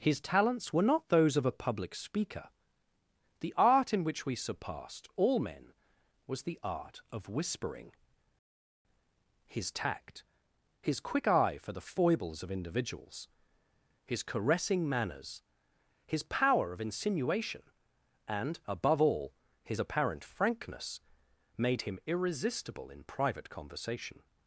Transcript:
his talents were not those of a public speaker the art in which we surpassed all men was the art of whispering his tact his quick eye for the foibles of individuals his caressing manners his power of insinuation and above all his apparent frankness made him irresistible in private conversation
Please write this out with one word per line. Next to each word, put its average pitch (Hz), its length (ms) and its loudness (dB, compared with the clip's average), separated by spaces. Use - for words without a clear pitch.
his 151 180 2
talents 220 540 2
were 160 100 4
not 285 280 4
those 160 260 6
of 131 80 4
a 127 160 0
public 101 340 -2
speaker - 540 -6
the 165 160 -4
art 254 340 6
in 196 100 2
which 156 220 -2
we 131 100 0
surpassed - 840 -8
all 233 220 4
men 71 340 -6
was 131 180 -6
the - 200 -8
art 82 380 -6
of 107 160 -8
whispering 87 640 -6
his - 240 -6
tact - 540 -6
his - 220 -2
quick - 260 -2
eye 120 300 4
for - 160 -8
the 92 80 -8
foibles 117 600 2
of 90 80 -8
individuals 90 760 -6
his 117 160 -4
caressing 160 680 0
manners 98 540 -4
his 156 180 -2
power 196 480 2
of 92 80 -8
insinuation 165 840 -2
and 107 400 -2
above 139 360 4
all 85 320 2
his 104 160 -2
apparent 98 440 0
frankness - 760 -4
made 123 240 0
him 95 240 -4
irresistible 160 880 -4
in 69 100 -14
private 123 480 -4
conversation 78 720 -8